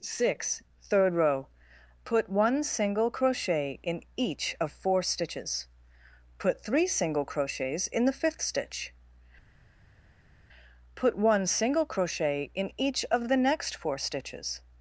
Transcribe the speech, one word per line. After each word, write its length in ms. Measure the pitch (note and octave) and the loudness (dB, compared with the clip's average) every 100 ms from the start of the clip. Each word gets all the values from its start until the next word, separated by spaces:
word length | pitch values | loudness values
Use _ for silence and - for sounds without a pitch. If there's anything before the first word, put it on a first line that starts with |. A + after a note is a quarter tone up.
Six, 600 | - - A#3+ D3+ - - - _ | -10 -2 0 0 -6 -8 -12 _
Third 320 | - G3+ F#3+ | 0 4 4
row: 360 | E3+ D#3 C3+ C3+ - - - - - | 4 4 2 -4 -20 -20 -20 -20 -20
Put 220 | - A3+ A3 | 0 0 2
one 360 | G3 A3 C#4 | 2 4 2
single 480 | D4 - G3+ G3+ A#3 | -2 0 0 2 0
crochet 680 | - C4 B3+ - D#3+ C#3+ C3 | 2 0 2 0 0 0 -4
in 180 | F3 E3+ - - | -6 -6 -8 -4
each 380 | A#3 C#3+ - - | -2 -2 -6 -2
of 120 | D#3 | -4
four 320 | - F#3+ F#3+ | -2 0 2
stitches. 640 | F3 - E3+ C3+ - - - - - - - - - - | 0 -4 -4 -4 -6 -8 -8 -20 -20 -20 -20 -20 -20 0
Put 200 | F#3 - | 0 0
three 280 | - C4+ F4+ | 0 2 2
single 360 | - E3 D3 | 2 2 0
crochets 600 | C#3+ D3+ C#3 - C3 D#3+ | 0 -2 -2 -2 -4 -2
in 200 | - A3 | -2 2
the 120 | B3+ C4 | 2 2
fifth 240 | D#4+ - | -2 0
stitch. 540 | - - - - - - - - - - - - - - - - - _ - - - - - - - | -4 -4 -6 -10 -12 -14 -20 -20 -20 -20 -20 -20 -20 -20 -20 -20 -20 _ -20 -20 -20 -20 -20 -20 -20
Put 240 | - B3+ - | 0 0 2
one 280 | G#3+ G#3 F#3 | 4 4 2
single 380 | - A#3 D4+ | 0 0 0
crochet 680 | D4+ - F3 - D3+ C#3+ C#3+ | 0 -2 -2 0 -2 -2 -4
in 180 | - G3 - | -6 -6 -2
each 260 | C4+ C4 - | -2 -2 -2
of 180 | B3 A#3 | -2 2
the 80 | C4 | 2
next 400 | B3+ D4+ - - | 2 0 -4 -6
four 220 | D#3+ C#3 | -6 -4
stitches. 640 | - C#3 - - D#3 - - - | -6 -6 -8 -10 -10 -12 -16 -20